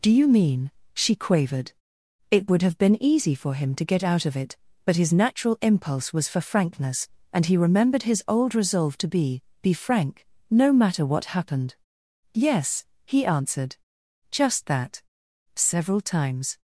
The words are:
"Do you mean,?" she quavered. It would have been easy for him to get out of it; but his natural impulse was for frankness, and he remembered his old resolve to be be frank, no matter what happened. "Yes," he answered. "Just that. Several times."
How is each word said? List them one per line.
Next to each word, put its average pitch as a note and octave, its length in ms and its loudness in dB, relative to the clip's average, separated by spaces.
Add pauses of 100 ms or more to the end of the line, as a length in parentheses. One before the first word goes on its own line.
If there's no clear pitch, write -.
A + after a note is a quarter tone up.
"Do G#3+ 80 2
you C4 180 4
mean,?" D3 440 2 (240)
she - 200 0
quavered. C3+ 580 -2 (580)
It G3+ 180 2
would F3+ 140 4
have F3 160 0
been G3+ 220 4
easy C#4 340 2
for C3+ 180 -6
him C3+ 220 -2
to E3 100 -4
get F#3 180 -2
out F3 220 0
of C#3 100 -2
it; C3+ 220 -8 (260)
but F3+ 120 0
his E3+ 180 2
natural A3+ 480 0
impulse E3 500 0
was D#3+ 160 -2
for F3+ 140 -2
frankness, E3 680 -4 (240)
and E3 140 0
he F3+ 100 2
remembered G3 480 2
his A3 240 -2
old A#3 280 0
resolve F3 420 -2
to F3+ 100 -4
be D3 360 -2 (200)
be F#3 120 0
frank, F3+ 520 -4 (240)
no C4 220 4
matter G3+ 340 2
what D3 300 -4
happened. C3+ 400 -4 (580)
"Yes," A3+ 520 -2 (200)
he C4+ 200 0
answered. C#3 500 -2 (560)
"Just - 360 -2
that. B2+ 340 -4 (520)
Several F3 460 -2
times." C3 600 -4 (180)